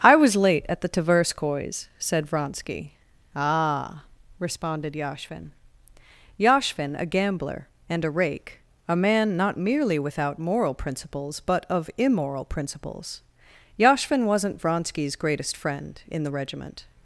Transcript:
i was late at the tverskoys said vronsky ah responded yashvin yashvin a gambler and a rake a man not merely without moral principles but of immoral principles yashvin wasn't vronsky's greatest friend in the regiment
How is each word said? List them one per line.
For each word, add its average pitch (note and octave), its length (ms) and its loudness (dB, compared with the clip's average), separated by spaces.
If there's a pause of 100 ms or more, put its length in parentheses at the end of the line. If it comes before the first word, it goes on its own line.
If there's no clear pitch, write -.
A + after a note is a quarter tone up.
i C4+ 120 12
was C#4 200 6
late F#3+ 320 4
at D#3+ 140 -4
the F3 80 -2
tverskoys D#3 960 0 (120)
said D#3+ 260 -2
vronsky D3 680 -6 (440)
ah D3+ 680 0 (360)
responded D#3+ 540 -6
yashvin D3 580 -8 (880)
yashvin G3+ 600 2
a F3 60 -2
gambler F#3 640 -2 (200)
and E3+ 160 -2
a D#3+ 60 0
rake D3+ 520 -2 (280)
a E3+ 60 2
man G#3 420 2
not F#3+ 200 0
merely G#3 420 0
without C#3+ 400 -4
moral F3 340 0
principles C#3+ 680 -8
but F3+ 300 -2
of E3+ 280 -2
immoral E3+ 480 0
principles - 760 -8 (560)
yashvin C4 480 4
wasn't G3+ 340 0
vronsky's E3 560 -2
greatest D3+ 400 -4
friend D3+ 520 -8
in D#3 160 -4
the C#3+ 80 -4
regiment C#3 540 -8 (200)